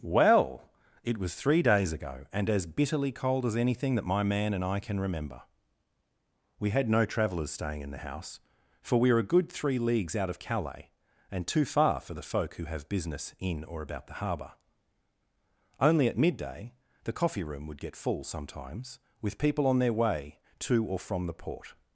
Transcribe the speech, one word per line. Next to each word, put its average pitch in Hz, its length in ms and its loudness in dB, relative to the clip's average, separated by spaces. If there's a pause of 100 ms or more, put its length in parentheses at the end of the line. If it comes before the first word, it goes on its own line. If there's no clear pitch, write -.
Well! 107 640 4 (360)
it 117 160 -2
was 92 160 -2
three 156 260 4
days 101 320 4
ago, 69 380 -8
and 98 180 0
as 101 160 2
bitterly 139 460 0
cold 131 340 -2
as 113 100 0
anything 123 400 2
that - 100 0
my 98 180 2
man 101 280 2
and 92 140 -2
I 98 140 0
can 101 200 -4
remember. 78 440 -4 (1160)
We 104 120 2
had 120 180 2
no 110 160 6
travellers 92 460 0
staying 76 300 -6
in 71 100 -8
the 71 80 -10
house, 76 400 -10 (420)
for - 180 2
we 123 120 6
are 117 80 6
a 107 140 0
good 175 180 4
three 139 260 -2
leagues 117 380 0
out 98 140 0
of 87 100 -6
Calais, 73 500 -6 (400)
and 92 180 -4
too 151 180 2
far 135 340 2
for - 160 -10
the 76 80 -8
folk 90 320 -2
who 85 100 -6
have 76 240 -6
business 85 480 -4
in 85 260 -2
or 80 200 -8
about 71 240 -8
the - 80 -14
harbour. 85 380 -6 (1300)
Only 151 280 6
at 104 100 0
midday 95 560 -2 (300)
the 113 100 -4
coffee 131 300 -2
room 76 240 -6
would 76 140 -10
get 78 140 -8
full 90 280 -2
sometimes 76 760 -10 (220)
with 101 160 -4
people 147 300 2
on 131 100 4
their 123 160 2
way 90 460 -2 (200)
to 117 240 2
or 95 140 -2
from 90 300 -4
the 82 60 -4
port. - 420 -10 (200)